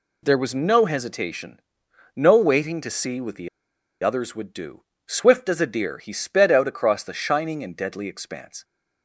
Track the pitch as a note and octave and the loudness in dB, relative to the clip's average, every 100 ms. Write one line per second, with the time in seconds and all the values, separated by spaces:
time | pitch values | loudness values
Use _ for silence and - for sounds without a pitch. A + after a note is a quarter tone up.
0 | _ _ C#3 C#3 B2+ C3 E3+ A#3 G#3 D3 | _ _ 0 0 0 -2 2 2 2 -2
1 | A#2+ - F2+ - - - _ _ _ _ | -6 -8 -8 -8 -16 -20 _ _ _ _
2 | _ - D3+ A3 F3+ C3+ D3+ E3 B2+ - | _ 2 6 6 6 2 0 -6 -6 -6
3 | B2+ B2+ A#2 - F2 _ _ _ _ _ | -6 -6 -8 -10 -14 _ _ _ _ _
4 | G2 B2 A#2 A2 G2 - D#2 A#1+ _ _ | -2 0 -6 -8 -12 -10 -12 -14 _ _
5 | - - B3 B3 F#3+ E3 D3+ A2 F#2 - | -6 4 6 4 0 -2 -2 -2 -4 -6
6 | - - - F#3+ G3 C#3 C3+ - A2+ G#2 | -10 -8 -2 4 6 6 2 0 0 0
7 | - - - D3+ D#3+ D#3 G2+ E2+ F#2+ F#2+ | -4 -8 -2 -2 -2 -8 -10 -6 -8 -6
8 | G2+ - - D2 - - _ _ _ _ | -8 -10 -12 -12 -14 -20 _ _ _ _